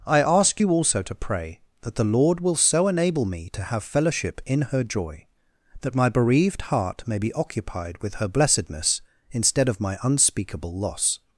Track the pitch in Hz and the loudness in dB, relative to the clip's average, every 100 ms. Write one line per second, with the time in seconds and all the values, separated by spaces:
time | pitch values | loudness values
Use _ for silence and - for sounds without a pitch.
0 | - 151 143 180 190 - 208 170 156 104 | 4 2 6 4 4 2 2 4 2 0
1 | 95 92 - 98 80 - _ _ 117 - | -4 -8 -4 -4 -4 -14 _ _ -8 0
2 | 107 113 151 175 180 165 - 156 196 175 | 2 4 4 2 0 2 2 2 2 2
3 | 180 160 104 87 87 - 90 113 - 143 | 0 0 -2 -4 -8 -10 -4 -4 -2 0
4 | 160 - 90 - - 139 135 131 123 107 | 0 0 -4 -6 -2 -2 0 -2 -2 -4
5 | 82 78 _ _ _ _ _ - 135 123 | -6 -10 _ _ _ _ _ -8 -4 2
6 | 123 123 120 135 190 - - 131 92 - | 2 4 4 4 4 -2 -2 -2 -2 -6
7 | - 104 110 147 165 110 - 90 87 85 | -6 -2 -2 -2 -4 -6 -6 -8 -10 -8
8 | 107 - 104 131 147 - 90 76 87 - | -8 -4 -2 2 2 2 -2 -4 -2 -4
9 | - _ _ 117 107 - 127 104 98 95 | -6 _ _ 0 0 2 0 0 -4 -2
10 | 127 139 - - 101 82 85 90 98 - | -2 2 2 0 -6 -8 -8 -6 -6 -4
11 | - - _ | -4 -4 _